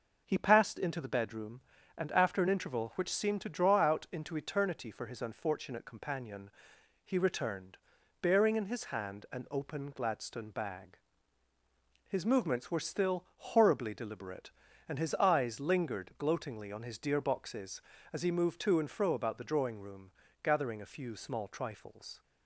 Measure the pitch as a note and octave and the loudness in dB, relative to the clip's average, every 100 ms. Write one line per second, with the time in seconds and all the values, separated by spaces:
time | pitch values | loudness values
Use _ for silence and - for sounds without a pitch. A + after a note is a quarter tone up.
0 | _ _ _ F#3 - G#3+ - - F3+ E3 | _ _ _ 0 8 8 8 -2 -2 -2
1 | C3+ B2 G#2+ A2 G#2+ B2 _ - _ - | -2 -2 -2 -4 -8 -12 _ -20 _ -10
2 | D#3 - F3+ - F3+ F#3+ D#3+ B2 A2 - | 0 4 4 4 2 0 -2 -4 -2 -4
3 | F#3 - G#3 G#3 - D#3 F3+ G3+ D#3 D#3 | -4 -2 -2 -2 -6 2 6 6 6 2
4 | - D#3 D#3 D#3+ - G3+ G3 D#3+ A#2 - | -2 -8 -6 -6 -2 0 0 -2 -10 -8
5 | A#2 A#2+ A#2+ - D#3+ D3+ - A#2 - A2 | -8 -6 -6 -2 -2 -2 -4 -8 -10 -12
6 | - C3+ A#2 G2+ G2 _ - - _ _ | -8 -8 -8 -10 -12 _ -20 -20 _ _
7 | _ F#3 F3+ - B2 G2 F#2 - _ _ | _ 0 0 0 -4 -4 -10 -20 _ _
8 | _ _ E3+ F#3+ A3 A3 G3 A#3 - A#2+ | _ _ 2 4 4 2 -2 -6 -4 -4
9 | G2+ G2+ - C3 - C#3+ C#3 D3 C#3 C3+ | -4 -8 -8 -10 -4 -4 -4 -8 -8 -4
10 | A#2 G#2+ - A#2+ G#2+ A2+ G#2 F#2 F#2 - | -4 -4 -8 -8 -8 -6 -6 -8 -14 -20
11 | _ _ _ _ _ _ _ _ _ _ | _ _ _ _ _ _ _ _ _ _
12 | _ F#3+ F3 C4 F3 B2+ - E3 - - | _ -2 2 2 4 -2 0 -4 -2 0
13 | F#3+ F#3 _ _ - A3+ G#3+ C#3 A2+ G2+ | 0 0 _ _ 2 6 8 6 0 -6
14 | A2 G2+ F#2 F#2 - _ - - - C#3 | -8 -8 -10 -10 -14 _ -20 -20 -8 -2
15 | D#3+ - G3 D#3+ A#2+ A2+ C#3+ F#3 D#3+ G#2 | -2 4 6 6 2 -2 2 2 2 -2
16 | F2+ - D3 E3 D#3 A2 G2+ G#2 A#2+ A2+ | -6 -2 0 0 -2 -10 -8 -8 -8 -6
17 | D3 C#3+ C#3 B2+ - A2+ G2 - - - | -2 0 2 -2 -4 -10 -10 -12 -16 -20
18 | - D3+ F3 F3 F3 - G#3+ E3+ D3 - | -10 -2 0 2 2 0 2 4 2 0
19 | G3 B2+ A2+ - A#2 D#3 B2+ A2 G2+ G2 | 0 2 -2 -4 -2 0 0 -4 -12 -14
20 | F#2+ _ _ _ D3+ D3+ C3 G#2+ G2+ - | -18 _ _ _ 2 2 2 -4 -8 -8
21 | A#2+ G#2+ - A#2+ G2+ - B2 G#2+ G#2+ - | -8 -8 -4 -4 -4 -6 -6 -6 -16 -16
22 | - - _ _ | -16 -16 _ _